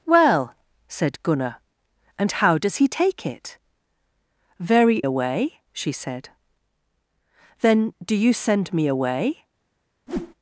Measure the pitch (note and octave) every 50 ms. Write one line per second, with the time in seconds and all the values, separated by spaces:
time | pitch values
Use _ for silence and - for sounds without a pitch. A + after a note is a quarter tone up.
0 | _ E4 E4 E4+ E4 C4+ F#3+ D3 B2+ A#2 _ _ _ _ _ _ _ _ - -
1 | F3 F3+ - - - F3 D#3 C3+ C3 A#2+ A#2 - _ _ _ _ _ _ _ _
2 | _ _ _ - G3+ G#3 - - G#3+ F#3 E3 D#3 - G3+ - - C#4 C4 - -
3 | F4 G4 F#4+ - - - A#2+ - - - - _ _ _ _ _ _ _ _ _
4 | _ _ _ _ _ _ _ _ _ _ _ _ F3+ F3 A3+ A#3 A#3 A#3 A3+ A3
5 | - C#3 C3 C3 B2 B2+ B2+ E3 B3+ D#4+ _ _ _ _ _ - - D#3 C3+ -
6 | - C#3 B2+ B2+ - - _ _ _ _ _ _ _ _ _ _ _ _ _ _
7 | _ _ _ _ _ _ _ _ _ _ _ _ - A3+ A3 A3 A3 A3+ - _
8 | - - A3 G3 G#3+ A#3+ A#3+ - - - G#3 G#3 F#3 - F3+ E3 D#3 C#3+ C3+ C3
9 | C3 B2+ B2+ C3 F3+ C4 D#4+ _ _ _ _ _ _ _ _ _ _ _ _ _
10 | _ - - - - - _ _